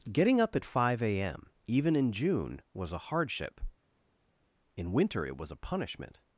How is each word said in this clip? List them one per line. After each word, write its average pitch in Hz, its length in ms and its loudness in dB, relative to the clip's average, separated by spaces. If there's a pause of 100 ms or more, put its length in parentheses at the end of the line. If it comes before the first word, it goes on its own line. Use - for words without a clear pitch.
(100)
Getting 226 300 4
up 220 140 0
at 143 100 0
five 123 380 2
A 101 180 2
M - 280 -6 (180)
even 143 280 4
in 135 160 4
June 98 520 -2 (100)
was 90 180 -6
a 85 60 -6
hardship, - 640 -4 (1160)
in 87 160 -4
winter 110 340 0
it 67 120 -8
was 76 120 -8
a 80 60 -10
punishment. - 680 -8 (140)